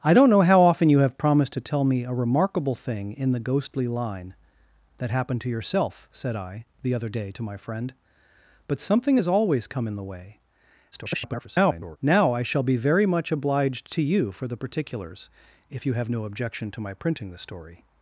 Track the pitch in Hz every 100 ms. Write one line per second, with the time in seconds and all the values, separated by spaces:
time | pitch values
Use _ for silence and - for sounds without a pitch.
0 | 156 185 277 202 175 190 175 - 160 143
1 | 135 - 151 147 139 131 - 143 135 127
2 | 120 123 120 135 196 185 139 120 - 107
3 | 101 104 131 123 117 139 - 135 123 120
4 | 117 95 90 - _ _ _ _ _ _
5 | 123 127 123 123 123 117 - 196 117 -
6 | _ - 127 110 92 101 - _ 127 120
7 | 113 110 101 - 110 101 - 110 123 _
8 | _ _ _ _ _ _ - 143 - 220
9 | 285 262 175 196 220 135 - 135 113 101
10 | 98 92 95 - _ _ _ _ _ -
11 | 92 - - 123 - 170 190 85 82 78
12 | 139 190 156 120 120 143 127 123 131 175
13 | 202 170 - 151 143 139 139 123 - -
14 | 147 196 113 - 127 117 127 - 147 113
15 | 85 92 - _ _ _ _ 139 139 117
16 | 117 117 107 104 117 - 107 104 104 95
17 | 165 156 98 87 - 95 80 87 _ _